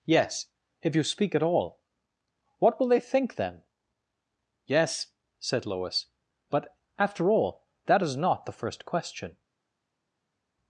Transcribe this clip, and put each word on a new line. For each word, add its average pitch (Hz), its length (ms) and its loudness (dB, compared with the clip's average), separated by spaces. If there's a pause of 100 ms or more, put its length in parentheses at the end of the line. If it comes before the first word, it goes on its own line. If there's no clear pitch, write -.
"Yes. 147 420 0 (340)
If 156 140 -2
you 156 80 2
speak - 320 -2
at 147 80 2
all." 160 360 0 (800)
"What 226 220 4
will 262 80 2
they 240 140 4
think 269 340 -2
then?" 90 280 -6 (1000)
"Yes," 151 440 -2 (320)
said - 260 -4
Lois. 92 400 -4 (460)
"But, - 260 -2 (220)
after 202 320 0
all, 139 320 0 (240)
that 185 160 4
is 143 120 -4
not 147 300 -2
the - 60 -10
first - 340 -10
question." - 520 -8 (1300)